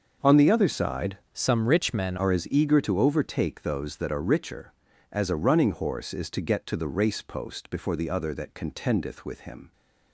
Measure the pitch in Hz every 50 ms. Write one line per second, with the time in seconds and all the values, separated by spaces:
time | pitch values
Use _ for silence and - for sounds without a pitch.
0 | _ _ _ _ - 139 143 147 143 160 220 220 214 151 - - 92 - 64 65
1 | 76 101 98 - _ _ _ - - - 120 113 110 113 147 180 - - - 104
2 | 95 92 92 87 98 95 92 87 82 - - 143 156 143 151 147 - - 95 92
3 | 113 147 147 160 - - - - 101 78 - - _ 90 73 69 73 73 - -
4 | 85 76 76 73 78 95 143 170 - - - - - - _ _ _ _ _ _
5 | _ _ - 104 101 85 87 78 82 120 156 170 147 107 82 - - 73 65 60
6 | 58 - - 85 82 - - 101 85 76 107 98 _ - 104 82 80 73 67 90
7 | 107 110 - - - - - 64 58 - - - _ - - 90 - 101 85 76
8 | 82 76 85 92 76 78 73 78 76 - _ - 87 76 - - - 127 113 92
9 | - - 58 - - - - - - - 58 62 - - _ _ _ _ _ _
10 | _ _